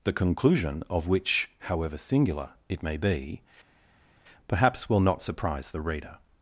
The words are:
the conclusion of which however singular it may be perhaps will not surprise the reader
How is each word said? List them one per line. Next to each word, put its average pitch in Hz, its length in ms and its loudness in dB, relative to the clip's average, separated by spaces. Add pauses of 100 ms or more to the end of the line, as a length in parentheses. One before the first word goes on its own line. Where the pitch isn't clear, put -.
the 95 100 2
conclusion 87 760 2
of 85 180 0
which - 520 0
however 80 380 -4
singular 90 520 0 (180)
it - 140 -6
may 78 160 -4
be 76 440 -2 (1040)
perhaps 123 420 2
will 104 120 4
not 95 200 2
surprise 80 500 -4
the 82 100 -6
reader 78 380 -6 (220)